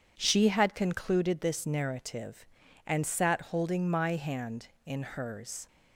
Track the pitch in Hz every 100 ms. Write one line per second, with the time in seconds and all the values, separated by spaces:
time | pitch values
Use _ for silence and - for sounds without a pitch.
0 | _ - - 202 214 196 208 - 185 175
1 | - 185 175 175 170 156 151 147 139 127
2 | - 120 107 113 - _ - - - 156
3 | 151 - 170 170 - 170 165 180 180 165
4 | 165 170 147 135 117 117 - _ - 139
5 | 135 - 120 104 127 - - _ _